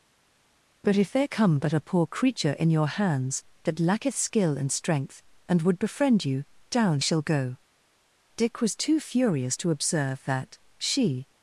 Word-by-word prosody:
But 205 -1 +4
if 200 -3 +2
there 275 +2 +2
come 215 - +3
but 155 +1 -2
a 155 - +3
poor 165 +3 0
creature 215 - 0
in 165 +1 +3
your 155 -2 +3
hands 140 -7 -1 0.2
that 170 -1 -3
lacketh 205 +11 0
skill 175 -11 +1
and 140 +1 -3
strength, 145 0 -2 0.2
and 175 -2 +2
would 190 -1 +2
befriend 225 - +2
you, 135 0 -2 0.3
down 210 - +2
shall 160 +3 +2
go!" 135 -5 -2 0.8
Dick 230 +1 -1
was 220 -5 +2
too 310 +2 +2
furious 170 - 0
to 175 - -1
observe 140 -3 -1
that 130 -1 -4 0.2
"she." 140 - 0
165 Hz, 165 wpm, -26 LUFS, 140-215 Hz, 0.8 s, But